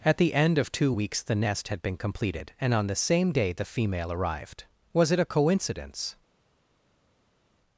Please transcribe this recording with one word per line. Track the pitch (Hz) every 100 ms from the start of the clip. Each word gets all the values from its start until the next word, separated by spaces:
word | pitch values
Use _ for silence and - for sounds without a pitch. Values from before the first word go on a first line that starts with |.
At | 156 156
the | 170
end | 139 160 156
of | 127
two | - 139
weeks | 107 104 -
the | - 107
nest | 107 101 -
had | 98
been | 101 92
completed | 104 - 101 87 92 _
and | 127
on | 113 101
the | 98
same | - 175 185
day | 135 95
the | 87 101
female | - 110 90 85
arrived. | 87 87 76 - - - _ _
Was | 165 156
it | 175
a | 180
coincidence? | 156 147 190 - 78 69 - - - _ _ _ _ _ _ _ _ _ _ _ _ _ _ _